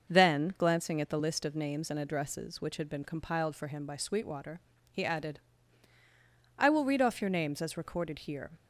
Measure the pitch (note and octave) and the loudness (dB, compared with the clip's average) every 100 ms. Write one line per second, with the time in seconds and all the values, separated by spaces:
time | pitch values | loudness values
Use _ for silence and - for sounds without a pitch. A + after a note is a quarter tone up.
0 | _ F3 F3+ D3 D#3+ - E3+ E3+ - D#3+ | _ 8 8 6 0 2 4 4 0 -2
1 | D3+ D#3 D#3 - D3+ D3+ D3 D3 D#3+ D3+ | 0 0 0 -2 -4 -4 -4 -4 -4 -4
2 | D3 D3 C#3+ - - - D#3 - D3+ D3 | -2 -4 -4 -6 -10 -8 -8 -6 -6 -6
3 | C#3+ E3 - E3 D#3+ D3 D3+ D3 C#3+ C#3+ | -6 -8 -4 -2 -2 -4 -8 -8 -8 -8
4 | - G#3 A3+ C#3+ D#3 E3 _ _ _ - | -4 -4 -4 -10 -10 -14 _ _ _ -4
5 | F#3 D#3+ D#3 D3 _ _ _ _ - _ | -2 -2 -4 -10 _ _ _ _ -20 _
6 | _ _ _ _ _ - C4+ D#4 C4+ C#4 | _ _ _ _ _ 4 6 6 4 4
7 | B3+ - G3+ F3+ D3+ C#3+ D#3+ - D#3 F3 | 4 4 0 2 0 -2 -4 -4 -4 -4
8 | E3 D3 - C#3+ C3+ E3 | -4 -6 -8 -8 -10 -14